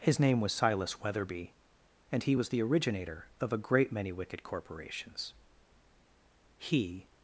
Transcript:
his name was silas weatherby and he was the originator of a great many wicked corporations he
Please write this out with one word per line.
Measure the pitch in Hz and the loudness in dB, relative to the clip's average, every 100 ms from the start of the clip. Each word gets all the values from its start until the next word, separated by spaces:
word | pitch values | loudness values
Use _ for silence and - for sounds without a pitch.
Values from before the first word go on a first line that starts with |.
his | - 147 | 4 4
name | 139 123 | 4 4
was | 104 | 2
silas | - 117 101 90 - | 2 2 2 -2 -4
weatherby | 104 104 95 90 87 _ _ _ _ _ _ | -4 -4 -4 -6 -10 _ _ _ _ _ _
and | 131 | -2
he | - | 2
was | 135 113 | 2 2
the | 120 | 0
originator | 113 160 131 101 87 80 - _ | 2 2 2 -2 -6 -10 -16 _
of | 120 | -4
a | 113 | -4
great | - 127 135 | 2 4 4
many | 107 95 | 0 -4
wicked | 90 90 87 | -6 -8 -10
corporations | - 92 - 80 78 - - - - - - _ _ _ _ _ _ _ _ _ _ _ | -8 -8 -8 -14 -10 -12 -12 -12 -12 -14 -20 _ _ _ _ _ _ _ _ _ _ _
he | - 151 90 90 - _ | 0 0 0 -6 -16 _